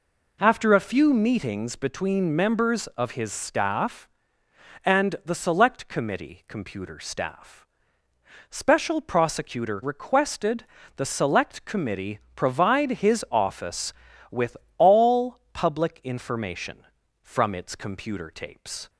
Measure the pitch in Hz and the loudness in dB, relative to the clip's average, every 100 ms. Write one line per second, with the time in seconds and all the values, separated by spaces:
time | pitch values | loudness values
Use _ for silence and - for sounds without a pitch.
0 | _ _ _ _ 202 220 226 202 - 247 | _ _ _ _ 2 4 4 4 4 2
1 | 302 254 220 247 127 101 117 - 135 - | 4 4 2 0 -2 -4 -6 -6 -6 -4
2 | 190 196 180 151 208 226 233 233 - - | -2 0 0 2 0 2 0 -2 -6 -6
3 | 123 - 110 - - 113 98 107 - - | -6 -4 -6 -6 -6 -2 0 0 -4 -6
4 | - _ _ _ _ _ - - 180 190 | -20 _ _ _ _ _ -20 -4 2 2
5 | 196 165 156 175 185 170 247 - - - | 2 -4 -6 -4 -2 4 4 2 -8 -6
6 | 110 95 73 92 - 110 92 101 87 76 | -4 -6 -8 -16 -12 -10 -10 -10 -10 -10
7 | - - 82 - - - _ _ _ _ | -10 -6 -8 -8 -20 -20 _ _ _ _
8 | _ _ _ - _ - - 302 - 311 | _ _ _ -20 _ -2 4 4 4 -4
9 | - 170 160 - - 123 113 101 131 139 | 0 2 2 -2 -8 -6 -4 -4 -6 -10
10 | - 269 294 - 208 233 - - - - | 0 2 2 -2 -4 -4 -8 -20 -20 -8
11 | 139 - 143 190 285 - - 208 131 95 | -6 0 2 4 2 -8 -6 -4 -2 -4
12 | 98 104 _ - 135 127 185 269 294 214 | -6 -10 _ -2 -2 2 2 2 0 0
13 | 202 226 - 117 98 - 87 - - - | 0 0 0 0 0 -2 -10 -8 -10 -12
14 | - - - 117 120 - _ - 175 214 | -20 -20 -8 -4 -4 -4 _ 6 8 8
15 | 233 247 247 - _ - 170 151 165 - | 6 2 -2 -8 _ -2 -2 0 -4 -4
16 | 127 123 - 117 101 85 - - _ _ | -10 -8 -6 -6 -4 -8 -12 -14 _ _
17 | _ _ _ - 110 90 - - 107 95 | _ _ _ 0 0 -2 -10 -10 -10 -10
18 | 113 98 80 - 80 - - - - | -8 -10 -10 -12 -14 -14 -14 -14 -14